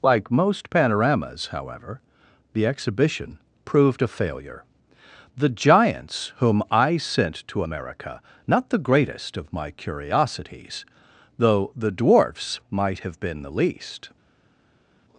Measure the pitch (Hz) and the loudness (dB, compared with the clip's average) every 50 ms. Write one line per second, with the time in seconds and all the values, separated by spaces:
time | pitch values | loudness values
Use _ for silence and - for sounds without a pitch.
0 | - 139 127 110 98 - 120 151 180 202 196 - - - - 175 147 117 104 104 | 6 4 4 4 2 2 2 2 2 2 0 -4 -8 -2 0 2 2 4 4 2
1 | 113 139 147 104 71 62 - - - - - 76 67 64 62 62 - - 113 131 | 2 2 2 0 -2 -6 -10 -12 -12 -8 -8 -8 -8 -10 -14 -14 -14 -14 -14 -14
2 | _ _ _ _ _ _ _ _ _ _ _ 110 107 117 135 - - 123 98 104 | _ _ _ _ _ _ _ _ _ _ _ 0 0 0 -2 -2 -6 -4 0 2
3 | 143 160 - - - - - - _ _ _ _ _ - - 147 143 139 123 - | 0 0 0 -4 -10 -12 -14 -20 _ _ _ _ _ 2 4 6 6 4 4 2
4 | 127 113 - - 107 82 67 65 71 67 60 - - _ _ _ _ _ _ _ | -2 -4 0 -4 -4 -4 -4 -8 -12 -14 -18 -18 -20 _ _ _ _ _ _ _
5 | - - - - - _ _ 131 147 143 117 - - 139 165 202 233 185 87 62 | -20 -20 -20 -20 -20 _ _ -2 -2 -2 0 2 6 8 8 8 6 4 0 -4
6 | 60 - - - - - - - 131 117 104 104 - _ 110 113 127 151 175 160 | -10 -12 -10 -10 -10 -12 -4 0 2 2 4 2 0 _ 2 2 2 2 0 -4
7 | - - - - 104 80 - - - - - 104 85 80 78 73 64 64 67 - | -4 -2 0 0 0 0 -2 -10 -16 -6 -4 -4 -4 -4 -6 -8 -10 -12 -14 -14
8 | - 69 64 - _ _ - _ _ - 160 240 254 _ - 202 135 - 127 147 | -14 -14 -14 -14 _ _ -20 _ _ 0 0 0 2 _ -4 -2 2 4 4 4
9 | 135 - - - - - - 95 76 - - 82 76 73 - - - - 76 73 | 4 0 -4 -12 -14 -10 -10 -10 -10 -8 -8 -6 -6 -8 -10 -10 -8 -8 -8 -8
10 | 71 73 98 139 151 117 - - - - - 123 - - - - - _ _ _ | -4 -2 0 0 0 0 -4 -12 -14 -14 -18 -20 -16 -16 -16 -16 -16 _ _ _
11 | _ _ _ _ _ _ _ - 117 113 107 101 98 - _ 120 110 107 95 87 | _ _ _ _ _ _ _ 2 2 4 4 2 0 -4 _ -4 -4 -4 -2 0
12 | 117 147 214 131 71 60 - - - - - - _ _ 98 101 101 98 95 - | 4 6 6 6 4 2 -4 -12 -10 -10 -10 -12 _ _ -4 -2 -2 -2 -4 -6
13 | - 95 82 _ - 87 80 76 71 71 76 104 165 180 - - - - - - | -8 -12 -10 _ -8 -6 -6 -8 -10 -6 -2 -2 -2 -2 -2 -6 -16 -16 -16 -16
14 | - - _ _ _ _ _ _ _ _ _ _ _ _ _ _ _ _ _ _ | -18 -20 _ _ _ _ _ _ _ _ _ _ _ _ _ _ _ _ _ _
15 | _ _ _ | _ _ _